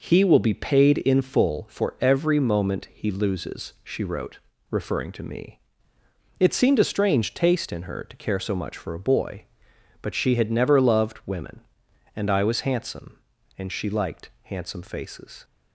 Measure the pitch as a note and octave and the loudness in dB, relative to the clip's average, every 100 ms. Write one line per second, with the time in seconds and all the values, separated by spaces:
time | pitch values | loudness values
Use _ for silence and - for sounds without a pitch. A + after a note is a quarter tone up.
0 | - F3+ G3 C#3+ G#2+ G2+ - C#3 C#3+ D3 | 4 4 6 6 4 -2 2 4 6 4
1 | - C3+ C3 B2+ F2+ D2+ - - A2+ - | 2 2 2 2 2 0 -8 -6 -6 0
2 | B2+ C3+ D#3 D3+ B2 G#2 G2 F#2+ - - | 2 2 2 0 2 2 2 -2 -6 -6
3 | G#2+ F#2+ G#2 F#2 - - - _ - - | -4 0 0 0 -6 -10 -14 _ -14 -8
4 | F#2 D#2 C2 - _ _ _ G#2 - F2 | -4 -4 -8 -14 _ _ _ -6 -2 -4
5 | D2+ - F2 D2 - _ _ _ _ _ | -4 -10 -10 -10 -12 _ _ _ _ _
6 | _ _ _ _ F#3 - B3 C4+ F3+ - | _ _ _ _ 0 4 2 4 2 2
7 | G3+ C#3 G#2+ - F3 F3 - E2+ E2+ A1+ | 2 2 0 0 0 0 -2 -8 -8 -10
8 | - - - F#2+ - F#2+ C#2+ - - E2+ | -10 -8 -4 -4 -2 -4 -4 -10 -10 -6
9 | A2+ B2+ G#1 - - _ _ _ _ _ | 0 0 0 -10 -18 _ _ _ _ _
10 | G#2+ - C3 A#2+ A2 A2+ B2+ C#3+ B2+ A2 | -6 -2 0 0 0 0 4 4 4 2
11 | G#2+ - - F2+ C2+ - _ _ _ _ | 0 -6 -8 -8 -8 -14 _ _ _ _
12 | _ - G#2 G2 G#2 A#2 C3+ B2 - - | _ -6 0 2 0 0 -2 -4 -4 -14
13 | - - _ _ _ - F#2+ - G#2 G#2 | -16 -20 _ _ _ -10 -8 -6 -4 -2
14 | F2+ - - _ - F#2 F2 F2+ F2 E2 | -4 -6 -20 _ -10 -8 -8 -12 -10 -10
15 | C#2 - - - - _ _ | -10 -14 -18 -20 -20 _ _